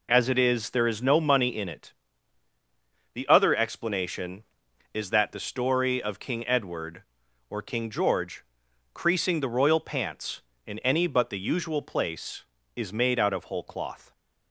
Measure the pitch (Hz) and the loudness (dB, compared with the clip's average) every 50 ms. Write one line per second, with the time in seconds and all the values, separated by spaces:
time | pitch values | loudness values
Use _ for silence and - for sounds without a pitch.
0 | _ - 120 127 117 123 127 127 127 123 123 113 107 - - 127 117 117 110 104 | _ 4 4 4 4 4 2 4 4 4 4 2 -2 -2 0 2 2 2 0 0
1 | 120 131 143 165 160 147 139 135 127 123 - - 101 90 76 - - - _ _ | 2 4 4 4 4 4 2 2 2 0 -2 -4 -6 -6 -8 -10 -14 -20 _ _
2 | _ _ _ _ _ _ _ _ _ _ _ _ _ _ _ _ _ _ _ _ | _ _ _ _ _ _ _ _ _ _ _ _ _ _ _ _ _ _ _ _
3 | _ _ _ 123 131 - 151 196 190 175 143 104 113 113 - - - 113 104 95 | _ _ _ -8 4 6 6 6 6 4 2 2 0 -2 -4 -6 -4 -2 -2 -2
4 | 92 87 - - 92 90 90 104 - _ _ _ _ _ _ _ _ _ - 110 | -2 -4 -6 -6 -6 -8 -8 -12 -16 _ _ _ _ _ _ _ _ _ -6 -6
5 | 104 92 107 107 104 - - 98 - - - 127 123 131 131 127 127 131 127 127 | -4 0 2 2 2 0 -4 -10 -10 -8 -4 -2 0 0 2 2 2 0 -2 -2
6 | - 107 98 - - - 120 113 117 - 127 123 104 90 87 82 80 82 85 92 | -2 -4 -6 -6 -6 -6 -6 -6 -2 0 0 0 0 -4 -8 -6 -6 -8 -10 -14
7 | _ _ _ _ _ _ _ _ _ _ 107 104 104 - - 117 117 110 104 143 | _ _ _ _ _ _ _ _ _ _ -8 -8 -6 -4 -4 -4 -4 -4 -2 0
8 | 190 160 107 92 90 90 - - _ _ _ _ _ _ _ _ _ _ _ - | 2 2 2 2 0 -4 -10 -16 _ _ _ _ _ _ _ _ _ _ _ -2
9 | - 170 160 143 - 185 175 160 135 123 117 127 135 151 160 160 - - - 135 | 0 0 0 2 0 0 0 0 -2 0 2 2 4 4 4 2 0 -2 -4 -4
10 | 101 82 73 _ - - - - _ _ _ _ _ - 104 107 - 127 143 165 | -4 -4 -6 _ -10 -10 -10 -10 _ _ _ _ _ -10 -10 -2 0 0 2 2
11 | 175 165 127 127 - - 104 98 95 113 156 180 - 165 156 147 - - - 151 | 0 2 2 2 0 2 -4 -4 -2 -2 -2 -2 -2 -2 -4 -4 -4 -2 -2 -2
12 | 107 85 82 - - - - - - _ _ _ _ _ _ 123 110 90 101 113 | -2 -2 -4 -8 -10 -12 -12 -14 -16 _ _ _ _ _ _ -6 -6 -4 0 0
13 | 123 127 123 117 107 101 98 90 - - 98 90 - - - - 80 73 - - | 2 2 2 2 2 2 2 -2 -4 -6 -6 -6 -6 -6 -8 -6 -6 -6 -8 -12
14 | - - _ _ _ _ _ _ _ _ | -18 -20 _ _ _ _ _ _ _ _